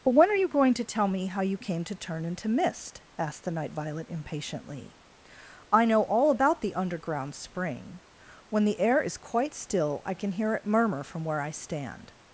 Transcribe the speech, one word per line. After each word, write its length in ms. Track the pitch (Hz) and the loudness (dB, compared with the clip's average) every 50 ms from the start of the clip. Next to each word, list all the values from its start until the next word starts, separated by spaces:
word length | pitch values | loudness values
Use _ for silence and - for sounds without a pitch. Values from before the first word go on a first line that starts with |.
| _ | _
"But 120 | 269 240 | 6 8
when 140 | 277 330 403 | 8 8 8
are 40 | 415 | 6
you 120 | 392 392 | 2 2
going 260 | 339 - 285 269 262 240 | 2 4 4 4 4 4
to 80 | - 233 | 2 -2
tell 240 | - - 220 208 | -4 0 0 2
me 200 | 196 190 190 190 | 2 0 -2 -4
how 140 | 190 180 196 | -4 -2 -2
you 160 | 196 190 196 | 0 0 -2
came 260 | 185 - - 175 165 165 | -4 -4 -4 -4 -4 -4
to 120 | - 208 | -6 -8
turn 300 | - - - 160 160 160 | -10 -8 -8 -6 -6 -4
into 240 | 170 180 - - 214 | -6 -6 -4 -2 -2
mist?" 540 | 220 277 370 - - - - - - - - - - - | 0 2 0 0 -2 -6 -16 -16 -16 -18 -20 -16 -6 -6
asked 240 | 165 151 - - - | -6 -6 -6 -8 -6
the 80 | 180 | -6
Night 220 | 165 165 151 - - | -4 -4 -6 -6 -6
Violet 360 | 160 151 156 147 160 160 - | -6 -6 -6 -6 -8 -8 -8
impatiently. 880 | 170 160 151 - 165 147 151 - - - - - 143 131 - - - - - - - - - - - - - - - - - - | -8 -10 -8 -8 -8 -8 -6 -8 -10 -10 -10 -12 -12 -12 -14 -16 -20 -20 -20 -20 -20 -20 -20 -20 -20 -20 -20 -20 -20 -20 0 4
"I 140 | 208 220 233 | 4 4 6
know 180 | 226 220 220 196 | 6 6 4 4
all 280 | - 196 226 277 302 | 4 2 4 4 4
about 300 | 269 214 262 294 339 - | 4 4 4 2 2 2
the 120 | - 196 - | -2 -4 -2
underground 600 | 175 190 180 170 160 - 165 156 143 135 143 143 | -2 -2 -2 -4 -6 -4 -4 -4 -4 -4 -6 -8
spring. 640 | - - - - 185 185 170 127 120 - - 175 180 - - - - - - - - - - | -12 -16 -10 -6 -4 -4 -4 -4 -8 -10 -14 -16 -18 -20 -20 -20 -20 -20 -20 -20 -20 -10 -2
When 160 | 214 214 208 | 2 2 2
the 140 | 208 - - | 2 2 2
air 220 | 190 226 247 302 | 4 4 4 2
is 160 | - - - | 2 0 -6
quite 360 | - - - - 233 269 302 - | -8 -10 -2 -2 0 0 -2 -6
still, 480 | - - - - 185 156 147 143 - - | -12 -8 -2 0 2 2 2 0 -4 -4
I 80 | - 185 | -6 -6
can 180 | - - 202 | -4 -4 -4
hear 220 | 180 185 214 214 220 | -2 -2 0 0 -2
it 120 | - - | -2 -2
murmur 380 | 208 214 226 233 214 160 139 139 | 2 2 4 4 2 0 -4 -6
from 220 | - - 165 160 | -8 -8 -6 -4
where 160 | 160 156 151 | -2 -2 -2
I 100 | 143 151 | -4 -6
stand." 640 | 156 - - - 175 147 139 113 - - - - - - - - | -8 -10 -10 -8 -8 -6 -6 -8 -12 -14 -18 -20 -20 -20 -20 -20